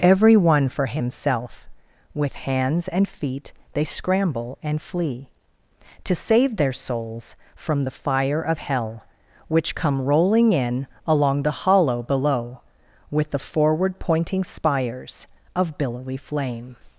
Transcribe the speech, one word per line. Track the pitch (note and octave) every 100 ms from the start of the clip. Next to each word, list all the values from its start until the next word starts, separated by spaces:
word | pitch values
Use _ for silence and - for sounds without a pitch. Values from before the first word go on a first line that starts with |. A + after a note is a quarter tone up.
Every | F3 F#3+ A3
one | A3 E3+ D3 C3+
for | - C3
himself, | B2 A#2+ - C#3+ A#2+ B2 - - - _ _ _
with | D3 C#3+
hands | - - C3 C3 E3 -
and | F3+ G3
feet | - C#3 C3+ - - -
they | D3+
scramble | D3+ - - F#3+ F#3+ A#2+ A#2+ C3+
and | D3+ D3+
flee, | - F3 E3 B2 - _ _ _ _ _ - -
to | -
save | - - A3+ C4+ G3+
their | C#3
souls | B2 - A#2 A2+ A2+ - - _
from | - - C#3+
the | C3
fire | - - C3+ C3+ D3
of | D#3+ E3
hell | - C3 A2 A2+ _ _ _ _ -
which | D#3+ -
come | - D#3 C3+
rolling | C3 D3+ F#3 A3 A#3
in | D#3+ B2 B2 C3+ - -
along | D3+ C#3+ C#3
the | D3
hollow | C#3+ - G3 D3 A#2+
below | A#2 C#3 C#3+ C3 A#2+ B2 _ _ _ _ -
with | D3 D3
the | -
forward | - D#3+ D3+ D#3 F#3+ F#3
'pointing | - D#3+ E3+ F#3+
spires' | F#3 - D#3 C#3 B2 B2+ C3+ - - - -
of | F3+ F3 D3
billowy | C3+ A#2+ C3 C3
flame. | - D3 C3 A#2 B2 B2 -